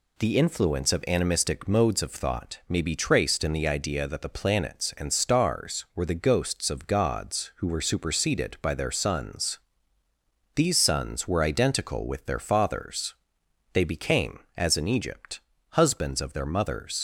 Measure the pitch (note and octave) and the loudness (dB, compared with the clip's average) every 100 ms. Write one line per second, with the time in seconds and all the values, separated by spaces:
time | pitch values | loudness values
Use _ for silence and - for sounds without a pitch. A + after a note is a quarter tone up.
0 | _ _ A2 A2 E3 - F2+ C#2 - E2+ | _ _ 2 4 2 2 0 2 0 -2
1 | - F2 F2 E2+ - D2+ - A2 A2+ G2+ | 0 2 2 2 0 -2 2 4 4 2
2 | D2 - C2+ A#1+ G#1 - _ F2+ D#2+ D#2 | -4 -4 -4 -4 -8 -18 _ 0 0 -4
3 | - D3 E2+ - D#2 D#2 D#2 D2 D2 C#2+ | 2 2 4 0 0 0 0 -2 -2 -4
4 | C#2+ C#2+ D#2 - G2 G#2 D2+ - - - | -4 -6 -8 -4 0 0 0 -6 -8 -6
5 | D2+ - - B2 G2 G1+ - - - - | -4 -2 2 4 2 -2 -8 -10 -8 -4
6 | F2 E2+ G#2+ F2+ - - - C#2+ - G2+ | -2 0 2 2 2 -4 -4 -4 0 2
7 | E2 G#1+ G1+ - - _ F#2 E2 - G2+ | 2 -2 -6 -8 -8 _ -2 0 0 -2
8 | E2 - D#3+ B2+ B1 - D#2 C#2 C2 - | -2 0 0 0 -4 -4 -4 -2 -2 -2
9 | G#2+ E2 G#1+ - - - _ _ _ _ | 0 -2 -4 -6 -6 -6 _ _ _ _
10 | _ _ _ _ _ - F3 E3+ - D2 | _ _ _ _ _ 0 2 4 4 2
11 | A1+ A#1 - E2+ D#2 D#2 C3+ - - A#1+ | -2 -6 0 2 2 4 2 2 -2 -6
12 | A1+ C2+ - B1+ - G#2 G2+ - - - | -4 -6 -4 -6 2 2 2 -2 -6 -8
13 | - - _ _ _ _ _ F#2 E2+ E2+ | -8 -12 _ _ _ _ _ 0 2 -2
14 | - D#3 B1 G1+ _ - F2 - D#2+ B2 | 0 0 0 -8 _ -4 0 0 0 -2
15 | - - - - _ _ _ - D#3+ - | -2 -12 -14 -16 _ _ _ 4 4 4
16 | D2 C2+ C#2 D2+ C#2 F2+ G2+ A#1+ G1+ - | -2 -2 -4 -4 -2 -2 -2 -4 -6 -8